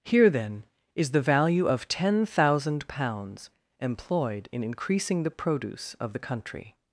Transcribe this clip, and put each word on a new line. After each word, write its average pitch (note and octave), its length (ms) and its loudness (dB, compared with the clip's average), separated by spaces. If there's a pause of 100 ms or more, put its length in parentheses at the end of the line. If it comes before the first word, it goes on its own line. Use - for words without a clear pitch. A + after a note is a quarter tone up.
Here, A#3 260 6
then, G#2+ 360 -2 (300)
is D#3 160 0
the C#3+ 100 4
value D3+ 460 4
of B2+ 200 0
ten G#3 380 0
thousand D3 640 0
pounds, G#2 640 -6 (300)
employed B2 720 -4
in A#2+ 120 -4
increasing F3 600 -2
the D#3 80 -2
produce - 680 -4
of A2+ 160 -6
the B2 60 -8
country. - 580 -8 (160)